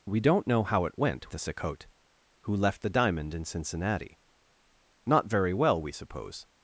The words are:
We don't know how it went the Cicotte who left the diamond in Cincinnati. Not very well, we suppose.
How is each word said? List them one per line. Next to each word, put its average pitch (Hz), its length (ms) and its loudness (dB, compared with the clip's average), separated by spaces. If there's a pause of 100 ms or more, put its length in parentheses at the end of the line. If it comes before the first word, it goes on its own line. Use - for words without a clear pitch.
We 104 140 0
don't 151 280 4
know 117 160 4
how 98 220 2
it - 120 -4
went 98 340 -2
the - 80 -8
Cicotte 78 520 -6 (580)
who 101 100 0
left 98 280 0
the 110 80 -2
diamond 87 420 0
in 82 100 -6
Cincinnati. 85 760 -6 (880)
Not 123 200 4
very 95 280 2
well, 107 280 2
we 76 100 -6
suppose. - 540 -14 (200)